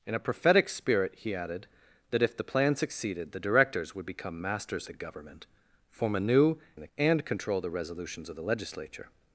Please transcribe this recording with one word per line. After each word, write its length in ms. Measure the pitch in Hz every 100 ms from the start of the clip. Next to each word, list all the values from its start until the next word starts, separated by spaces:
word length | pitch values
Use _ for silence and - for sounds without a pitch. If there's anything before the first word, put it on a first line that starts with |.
In 100 | -
a 40 | 113
prophetic 500 | - 117 160 185 -
spirit 440 | - - 107 95
he 200 | - 110
added, 320 | 95 85 90 - _ _ _ _
that 100 | 117
if 140 | 117
the 80 | -
plan 320 | - 131 139
succeeded, 560 | 143 151 - 107 85 80
the 80 | 95
directors 560 | 101 120 131 90 78
would 100 | 98
become 380 | 87 90 95 82
masters 460 | 92 107 - 92
the 80 | -
government, 540 | - 82 78 76 67 - _ _ _ _
form 240 | - 113
a 60 | 101
new 360 | 104 127 156 160 -
in 60 | -
the 80 | 76 -
and 280 | 151 160
control 360 | - 101 - 98
the 100 | 87
resolutions 580 | 87 82 85 85 - 80
of 80 | 78
the 60 |
legislature. 680 | 87 113 95 85 76 - - _ _